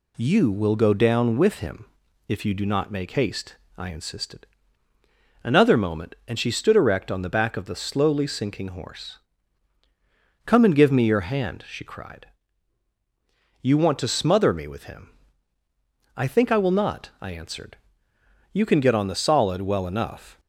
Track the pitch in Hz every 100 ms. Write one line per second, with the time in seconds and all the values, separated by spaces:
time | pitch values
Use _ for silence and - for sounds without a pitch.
0 | _ - 120 220 135 98 107 107 107 101
1 | 117 117 120 113 196 - 78 - - _
2 | _ _ - 104 104 98 101 101 - 101
3 | 90 147 110 - - - _ - 90 78
4 | - - - - _ _ _ _ _ _
5 | _ _ _ _ 117 156 233 147 92 80
6 | 80 - - 117 123 - - 220 131 95
7 | - 92 90 110 113 - 98 107 - 135
8 | 156 147 143 - 104 - 95 87 - -
9 | - - _ _ _ _ _ _ _ _
10 | _ _ _ _ - 233 226 143 143 131
11 | 113 107 90 139 107 - - - - -
12 | - - - _ _ _ _ _ _ _
13 | _ _ _ _ _ _ 131 147 165 135
14 | 120 - 151 208 170 85 73 71 - -
15 | 92 _ _ _ _ _ _ _ _ _
16 | _ - 135 - 247 220 185 185 202 -
17 | - _ 95 85 - - - - _ _
18 | _ _ _ _ _ 185 214 160 127 110
19 | 98 87 - 151 104 92 98 101 90 104
20 | 107 - - -